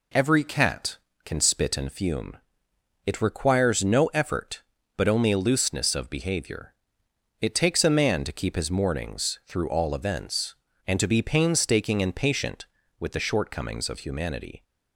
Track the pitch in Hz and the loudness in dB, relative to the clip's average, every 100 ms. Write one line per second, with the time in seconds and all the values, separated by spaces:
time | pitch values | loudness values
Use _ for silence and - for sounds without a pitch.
0 | _ 131 139 156 147 147 110 - - - | _ 0 4 2 2 0 0 0 -10 -12
1 | _ _ - 78 - - 73 - 69 - | _ _ -8 0 0 2 -2 -2 -6 -4
2 | 92 69 50 - _ _ _ _ _ _ | -2 -2 -6 -16 _ _ _ _ _ _
3 | - - 107 - 139 127 123 107 98 120 | -6 0 -2 2 2 4 4 2 4 4
4 | 160 151 - - - - _ _ _ - | 4 0 -2 -4 -6 -14 _ _ _ 0
5 | 98 113 117 98 95 127 - 69 - 69 | 2 4 4 4 2 2 0 -2 -2 -2
6 | 64 67 92 95 67 - - _ _ _ | -4 -6 -4 -4 -4 -12 -14 _ _ _
7 | _ _ _ _ 110 - 170 - 165 151 | _ _ _ _ -2 2 2 4 4 4
8 | 143 82 69 - 92 92 78 92 98 73 | 2 0 -2 -4 -2 -2 -2 0 0 -2
9 | 57 52 - - _ 92 78 80 80 71 | -6 -6 -6 -6 _ -4 -2 0 0 -2
10 | 101 78 50 - - - _ _ - 95 | -4 -6 -6 -6 -6 -12 _ _ -4 0
11 | 92 113 - 156 165 165 - 110 - 107 | 2 0 2 2 2 2 2 2 2 0
12 | 92 - 139 135 120 - - _ _ _ | 0 0 -2 0 -4 -8 -18 _ _ _
13 | 80 - - 107 - - 58 55 - 64 | -6 -4 -2 -2 -2 -6 -6 -6 -8 -8
14 | 76 69 85 65 - - _ _ _ | -8 -6 -4 -6 -10 -18 _ _ _